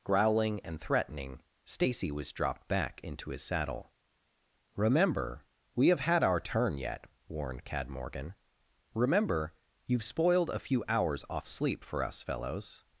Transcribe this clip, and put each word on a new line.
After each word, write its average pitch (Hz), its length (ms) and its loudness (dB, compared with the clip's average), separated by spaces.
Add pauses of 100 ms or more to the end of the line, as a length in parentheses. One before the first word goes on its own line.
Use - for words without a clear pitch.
Growling 107 580 2
and 80 200 -8
threatening, 71 600 -4 (220)
Stacy 120 480 0
was 73 220 -4
dropped - 340 -2
back 95 360 -2
into 76 260 -8
his 69 140 -4
saddle. 69 480 -2 (840)
"Remember, 110 720 2 (300)
we 135 140 6
have 170 120 4
had 165 220 4
our 92 160 4
turn 107 380 0
yet," 58 280 -6 (220)
warned 69 380 -4
Cad 67 240 -4
Morgan. 67 440 -6 (600)
"Remember, 117 600 2 (320)
you've 123 180 2
spoiled 175 460 2
a - 100 -4
few 123 280 0
hours 90 420 0
off - 180 -4
sleep - 360 -2
for 69 200 -4
us 55 200 -4
fellows." 65 600 -6 (160)